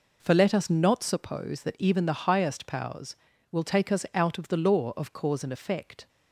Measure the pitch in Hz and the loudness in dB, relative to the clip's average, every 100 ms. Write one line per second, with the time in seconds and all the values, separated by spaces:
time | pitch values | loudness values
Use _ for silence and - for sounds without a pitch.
0 | _ _ - 170 196 208 - 165 180 247 | _ _ 2 6 6 4 2 2 4 2
1 | - 170 - - - 143 - - 190 190 | -2 -6 -6 -10 -8 -6 -8 0 0 2
2 | 170 147 - 190 165 - - 131 123 - | 0 -2 0 2 0 -4 -8 -8 -8 -10
3 | 135 - _ _ _ 165 160 196 190 196 | -14 -18 _ _ _ -6 0 0 2 -2
4 | - 185 170 - 160 175 175 196 117 - | -2 0 0 -2 -4 0 4 2 0 -6
5 | 147 - 151 143 139 127 - 185 - - | -8 -4 -2 -2 -4 -8 -6 -6 -6 -20
6 | - _ _ | -20 _ _